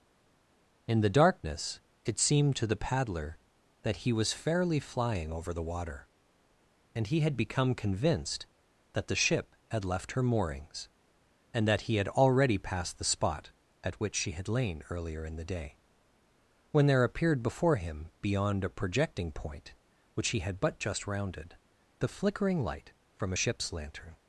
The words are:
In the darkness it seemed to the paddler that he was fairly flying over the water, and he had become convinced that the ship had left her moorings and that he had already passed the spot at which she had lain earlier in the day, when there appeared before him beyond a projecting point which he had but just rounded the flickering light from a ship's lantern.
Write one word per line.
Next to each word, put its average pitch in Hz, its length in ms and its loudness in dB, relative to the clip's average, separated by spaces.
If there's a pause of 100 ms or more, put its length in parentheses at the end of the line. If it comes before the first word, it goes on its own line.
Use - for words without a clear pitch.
(880)
In 113 100 4
the 104 100 6
darkness 135 720 2 (240)
it 110 140 -2
seemed 143 380 4
to 113 100 0
the 104 80 2
paddler 87 640 -4 (440)
that 107 200 -2
he 127 80 2
was 110 220 2
fairly 170 480 0
flying 104 500 -2
over 82 220 -6
the 82 100 -4
water, 82 460 -8 (840)
and 110 140 -2
he 156 140 0
had 151 160 0
become 127 360 0
convinced 101 760 -2 (440)
that - 160 -4
the 98 80 -2
ship - 400 0 (160)
had 104 140 -2
left 92 280 -4
her 127 100 0
moorings 92 680 -2 (640)
and 110 160 2
that 104 140 4
he 110 140 0
had 98 120 2
already 131 500 4
passed - 400 -6
the - 60 -6
spot - 480 -2 (320)
at - 160 -4
which 104 140 -2
she - 180 -4
had 90 160 -8
lain 104 400 -2
earlier 80 360 -6
in 80 120 -8
the 82 80 -8
day, 82 340 -8 (920)
when 143 140 6
there 131 180 6
appeared 143 380 2
before 147 340 2
him 80 340 -8 (100)
beyond 98 440 2
a 92 40 -2
projecting 95 600 -2
point - 440 -10 (400)
which - 160 -2
he 117 100 -2
had 92 180 -6
but - 220 -2
just - 260 -4
rounded 101 480 -6 (460)
the 131 80 0
flickering 190 520 0
light 82 320 -6 (240)
from 95 160 -2
a 90 40 0
ship's - 360 -2
lantern. 78 460 -10 (140)